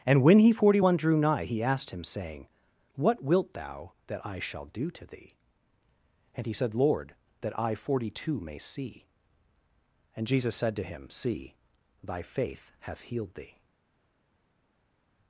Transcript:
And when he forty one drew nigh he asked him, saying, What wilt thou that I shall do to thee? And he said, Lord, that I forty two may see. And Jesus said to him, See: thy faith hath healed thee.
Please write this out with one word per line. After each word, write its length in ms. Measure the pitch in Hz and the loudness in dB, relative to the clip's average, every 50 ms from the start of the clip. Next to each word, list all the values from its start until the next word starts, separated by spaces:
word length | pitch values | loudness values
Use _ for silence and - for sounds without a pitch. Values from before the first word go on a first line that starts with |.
| _ | _
And 180 | 127 139 139 123 | 4 4 6 8
when 160 | 156 202 214 | 10 10 10
he 120 | 214 233 | 10 8
forty 300 | 220 - 208 202 202 202 | 6 6 6 6 6 6
one 180 | 190 185 180 | 6 4 4
drew 200 | 165 160 160 160 | 4 2 2 2
nigh 280 | 156 147 156 151 104 85 | 4 4 2 0 0 -2
he 180 | - 120 107 113 | -4 -4 -2 0
asked 280 | 127 135 131 - - | 0 -2 -2 -4 -8
him, 120 | - 90 82 | -10 -8 -6
saying, 440 | - - 104 90 80 78 71 65 _ _ _ _ _ _ _ _ _ _ | -6 -6 -6 -6 -8 -10 -12 -16 _ _ _ _ _ _ _ _ _ _
What 280 | 135 139 208 240 - 135 | 0 0 0 0 0 0
wilt 300 | 135 165 190 175 - _ | 0 0 0 0 -4 _
thou 400 | - 76 71 69 69 82 - _ _ _ | -12 -10 -10 -12 -12 -14 -16 _ _ _
that 180 | - 107 95 - | -12 -12 -10 -8
I 140 | 104 98 90 | -10 -8 -8
shall 260 | - - - 82 73 | -8 -10 -10 -12 -14
do 240 | 73 - 104 123 - | -12 -8 -8 -8 -8
to 140 | - - - | -8 -12 -18
thee? 300 | - - - - - _ _ _ _ _ _ _ _ _ _ _ _ _ _ _ _ _ _ _ _ _ | -18 -18 -20 -20 -20 _ _ _ _ _ _ _ _ _ _ _ _ _ _ _ _ _ _ _ _ _
And 100 | - 113 | -8 -6
he 60 | 117 107 | -6 -2
said, 220 | - 131 113 107 | -2 -2 -2 0
Lord, 400 | 113 135 151 123 80 71 71 - _ _ _ _ _ | 2 2 2 2 0 -4 -12 -18 _ _ _ _ _
that 160 | - 110 - - | -8 -6 -4 -4
I 160 | 117 113 110 | -4 -4 -4
forty 340 | - - - 139 131 120 107 | -6 -4 -4 -2 -2 -2 -6
two 300 | - - - 160 151 107 | -8 -6 -6 -4 -4 -4
may 180 | 87 78 76 - | -6 -10 -10 -8
see. 480 | - - - 143 135 110 - - _ _ _ _ _ _ _ _ _ _ _ _ _ _ _ _ _ _ _ _ _ _ _ | -6 -6 -6 -6 -8 -12 -12 -18 _ _ _ _ _ _ _ _ _ _ _ _ _ _ _ _ _ _ _ _ _ _ _
And 120 | 117 113 | -8 -2
Jesus 280 | 110 131 131 120 120 - | 0 0 0 0 0 -2
said 200 | - 120 113 107 | 0 -2 -2 -4
to 60 | 104 92 | -4 -8
him, 260 | 87 85 69 67 65 | -8 -12 -14 -14 -6
See: 460 | - - - 127 104 69 67 - _ _ _ _ _ _ _ _ _ _ - | -6 -2 -2 -2 -4 -4 -8 -14 _ _ _ _ _ _ _ _ _ _ -12
thy 180 | 95 92 87 | -10 -10 -10
faith 500 | 87 - - - 123 82 67 - - - _ _ | -10 -8 -4 -4 -4 -4 -6 -14 -20 -20 _ _
hath 200 | - 95 85 - | -12 -12 -12 -12
healed 340 | - - 120 117 107 90 _ | -12 -10 -8 -8 -8 -10 _
thee. 240 | 78 69 - _ _ _ _ _ _ _ _ _ _ _ _ _ _ _ _ _ _ _ _ _ _ _ _ _ _ _ _ _ _ _ _ _ _ _ | -18 -18 -18 _ _ _ _ _ _ _ _ _ _ _ _ _ _ _ _ _ _ _ _ _ _ _ _ _ _ _ _ _ _ _ _ _ _ _